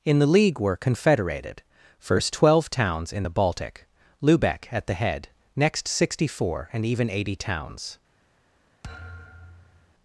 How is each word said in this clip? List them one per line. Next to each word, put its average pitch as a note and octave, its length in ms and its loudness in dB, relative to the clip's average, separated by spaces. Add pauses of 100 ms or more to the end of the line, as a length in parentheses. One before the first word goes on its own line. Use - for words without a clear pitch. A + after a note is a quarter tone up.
In D3 140 4
the D3 80 6
League F3+ 340 4
were G2 180 0
confederated: G#2+ 840 0 (380)
first, - 340 0
twelve D#3+ 380 4
towns E2+ 420 -4
in G2 140 -4
the F2 80 -4
Baltic, F2 560 -2 (340)
Lübeck C#3 500 2
at A2 140 -6
the G#2 80 -4
head; F2+ 380 -4 (260)
next, D3 320 -2
sixty - 400 -2
four D#2+ 460 -4
and A2 100 -4
even A#2 240 -2
eighty G2+ 280 -4
towns. - 600 -8 (2000)